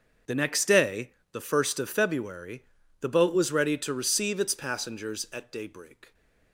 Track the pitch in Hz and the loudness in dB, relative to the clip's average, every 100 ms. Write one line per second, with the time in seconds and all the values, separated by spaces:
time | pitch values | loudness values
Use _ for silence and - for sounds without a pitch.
0 | _ _ - 123 147 - - 202 120 101 | _ _ -4 0 0 0 6 6 6 -2
1 | 123 _ _ 113 - 147 139 - 123 - | -10 _ _ -12 0 2 2 -2 -2 0
2 | 208 151 104 90 87 123 _ _ _ _ | 0 0 -4 -10 -12 -14 _ _ _ _
3 | 135 165 175 175 151 151 147 147 147 127 | 0 4 4 4 2 2 2 0 -2 -2
4 | 123 - 208 196 196 - 139 123 - 110 | 0 0 0 -2 -2 -4 -4 -6 -6 -8
5 | 110 107 - 123 - 117 107 92 82 82 | -8 -8 -8 -10 -10 -12 -12 -14 -20 -20
6 | - _ _ _ _ | -20 _ _ _ _